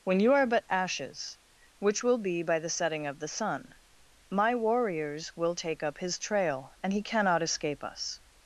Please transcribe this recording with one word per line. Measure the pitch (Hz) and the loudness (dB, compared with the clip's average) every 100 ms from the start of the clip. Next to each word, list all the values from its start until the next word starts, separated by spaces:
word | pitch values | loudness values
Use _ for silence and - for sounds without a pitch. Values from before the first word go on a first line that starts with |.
When | - 185 | 2 4
you | 220 | 6
are | 277 262 | 6 4
but | 233 - | 2 2
ashes, | 185 185 - 131 - - - _ _ - _ | -2 0 -4 -8 -10 -12 -14 _ _ -20 _
which | 196 208 | 0 2
will | 247 247 | 2 2
be | 190 170 | 2 -2
by | 170 160 | 2 0
the | 160 | 0
setting | - 170 156 | 0 0 0
of | 147 135 | -4 -6
the | 196 | -8
sun, | - 214 143 - - - - - - _ | -4 -4 -4 -8 -20 -20 -20 -20 -20 _
my | 190 220 | 0 2
warriors | 247 220 240 226 160 151 147 165 - | 2 2 2 2 -2 -4 -6 -10 -2
will | 170 | -2
take | 175 170 156 | 0 -4 -2
up | 156 - | -4 -4
his | 185 165 | -6 -6
trail, | - 208 175 131 139 - | -2 0 2 0 -8 -8
and | 190 | -2
he | 202 | -2
cannot | 202 226 196 170 | 0 0 4 2
escape | 160 - 156 143 | 0 -2 -4 -4
us." | - - - - - - | -8 -8 -10 -10 -18 -20